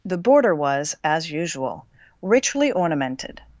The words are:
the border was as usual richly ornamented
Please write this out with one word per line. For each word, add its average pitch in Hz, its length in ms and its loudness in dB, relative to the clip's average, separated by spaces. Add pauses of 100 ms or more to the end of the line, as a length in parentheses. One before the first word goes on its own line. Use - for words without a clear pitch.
the 180 140 -4
border 240 380 4
was 143 480 -2
as 160 280 0
usual 147 540 -6 (380)
richly 262 480 2
ornamented 143 720 -4 (160)